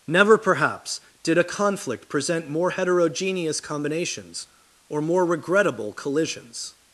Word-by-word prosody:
Never, 205 +8 +8
perhaps, 185 -6 0 0.2
did 165 +1 +2
a 175 - +7
conflict 200 +2 -3
present 165 +1 -2
more 170 +4 0
heterogeneous 180 -2 0
combinations, 145 - -5 0.4
or 150 0 -4
more 175 +3 +2
regrettable 170 - 0
collisions. 140 -5 -4
165 Hz, 115 wpm, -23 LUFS, 150-180 Hz, 0.4 s, Never